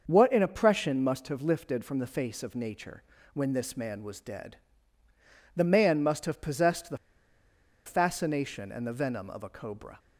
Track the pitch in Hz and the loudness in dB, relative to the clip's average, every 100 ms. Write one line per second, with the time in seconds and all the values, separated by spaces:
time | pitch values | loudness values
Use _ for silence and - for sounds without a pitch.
0 | - 175 254 247 185 - 220 202 156 135 | 6 6 8 6 2 4 4 4 0 0
1 | 131 131 - 139 151 160 - 123 - 139 | 0 -2 -6 -4 0 0 0 -4 -2 -4
2 | 123 - 123 - 117 123 113 104 - - | -4 -4 -6 -6 -8 -6 -6 -8 -14 -18
3 | _ - - 143 139 131 120 131 113 104 | _ -20 -12 -4 -2 -2 -4 -8 -6 -8
4 | 104 98 - 98 - - _ _ _ _ | -10 -12 -10 -10 -12 -20 _ _ _ _
5 | _ _ _ - _ - 170 202 202 151 | _ _ _ -20 _ -2 4 6 6 4
6 | 147 151 - 147 156 135 170 170 - 143 | 2 0 -4 -6 -6 2 2 2 -10 -14
7 | _ _ _ _ _ _ _ _ - 185 | _ _ _ _ _ _ _ _ -4 0
8 | 175 - 160 147 139 - 98 117 120 120 | 0 0 -2 -2 -4 -8 -10 -8 -8 -4
9 | 139 117 95 101 104 - 113 101 - - | -4 -4 -10 -12 -12 -12 -12 -12 -14 -20
10 | _ | _